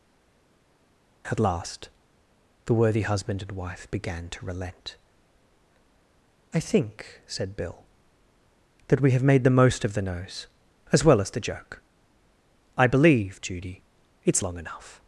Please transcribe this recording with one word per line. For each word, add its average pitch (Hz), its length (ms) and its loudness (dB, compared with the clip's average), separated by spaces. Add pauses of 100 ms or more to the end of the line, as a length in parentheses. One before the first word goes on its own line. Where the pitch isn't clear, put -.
(1300)
At 117 100 -2
last 87 500 -4 (760)
the 120 80 0
worthy 110 280 2
husband 98 400 -4
and 98 100 -12
wife 90 380 -12
began 87 380 -8
to - 180 -14
relent. 90 500 -12 (1600)
"I 170 60 2
think," - 640 -2
said 98 300 -8
Bill, - 300 -10 (1000)
"that 131 120 4
we 135 120 4
have 127 100 2
made 139 220 4
the 127 160 6
most 127 240 4
of 104 100 -4
the 104 80 -2
nose, 90 460 -10 (440)
as 147 120 4
well 139 160 8
as 98 100 -4
the 120 100 -6
joke; - 440 -12 (920)
I 127 80 6
believe, 127 540 4
Judy, 92 440 -12 (380)
it's - 220 0
long 90 160 -6
enough." - 500 -16